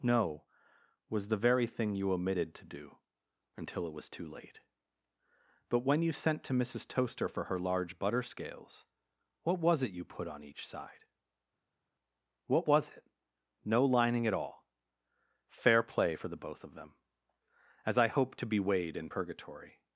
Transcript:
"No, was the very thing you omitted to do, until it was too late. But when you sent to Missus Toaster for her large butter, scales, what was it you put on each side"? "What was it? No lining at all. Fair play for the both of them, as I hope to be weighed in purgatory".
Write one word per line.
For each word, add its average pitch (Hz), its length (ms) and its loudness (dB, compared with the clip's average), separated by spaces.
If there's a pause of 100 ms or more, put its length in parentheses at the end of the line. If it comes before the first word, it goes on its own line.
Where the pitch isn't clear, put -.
"No, 107 440 2 (640)
was 101 180 -2
the 107 100 2
very 120 300 4
thing 107 260 -2
you 98 180 0
omitted 90 440 0
to - 100 -16
do, 73 340 -14 (560)
until 87 300 -6
it 78 80 -6
was 76 160 -10
too - 180 -10
late. - 340 -16 (1080)
But 123 160 2
when 143 160 4
you 165 100 2
sent 156 340 -2
to - 80 -2
Missus 123 320 0
Toaster 123 440 -2
for 90 160 -4
her 92 140 -2
large 90 400 -2
butter, 110 240 0
scales, - 600 -12 (580)
what 175 160 -2
was 165 240 4
it 110 80 -2
you 90 120 -8
put 85 240 -8
on 76 160 -10
each 73 220 -14
side"? - 400 -12 (1400)
"What 143 220 2
was 147 280 4
it? - 120 -20 (560)
No 113 220 4
lining 120 420 4
at 98 80 2
all. 73 320 -6 (800)
Fair 117 340 4
play 90 340 0
for 80 140 -8
the 85 80 -6
both 78 300 -12
of 78 80 -18
them, 76 220 -16 (880)
as 110 120 2
I 117 120 6
hope 131 260 0
to - 100 -6
be 107 140 2
weighed 92 380 0
in 82 120 -6
purgatory". 78 760 -10 (120)